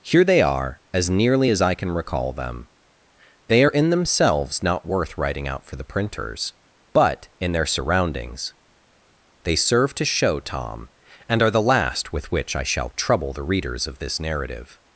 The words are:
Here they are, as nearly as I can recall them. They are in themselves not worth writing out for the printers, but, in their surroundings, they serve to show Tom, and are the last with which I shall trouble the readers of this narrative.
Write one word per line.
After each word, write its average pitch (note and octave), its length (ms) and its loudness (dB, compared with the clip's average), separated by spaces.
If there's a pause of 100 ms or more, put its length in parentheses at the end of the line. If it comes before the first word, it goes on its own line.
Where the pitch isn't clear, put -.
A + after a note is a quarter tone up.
Here E3+ 200 4
they F3+ 180 6
are, C2+ 400 0 (100)
as F2+ 200 0
nearly B2+ 400 4
as G2 100 2
I F#2 140 4
can F2+ 180 -4
recall C2+ 400 -4
them. B1 380 -10 (760)
They A#2+ 180 6
are C#3+ 60 4
in D3+ 200 2
themselves B2+ 720 0
not F2+ 240 0
worth E2+ 320 -2
writing C#2+ 300 -2
out C2+ 180 -8
for - 80 -14
the C2 160 -12
printers, G2 640 -6 (400)
but, G2 340 2 (140)
in F2+ 100 0
their E2 160 2
surroundings, C2+ 880 -2 (920)
they E2+ 100 0
serve B2+ 400 2
to D#3 100 -4
show E2 360 0
Tom, A1+ 480 -8 (400)
and A2+ 120 2
are A2 100 6
the G#2 120 2
last G#2+ 500 0
with - 200 -4
which D2 240 -2
I C2+ 80 -2
shall B1 260 -4
trouble E2 420 0
the C#2 140 -8
readers D2 400 -2
of C#2 120 -12
this C#2+ 200 -6
narrative. C2+ 640 -6 (140)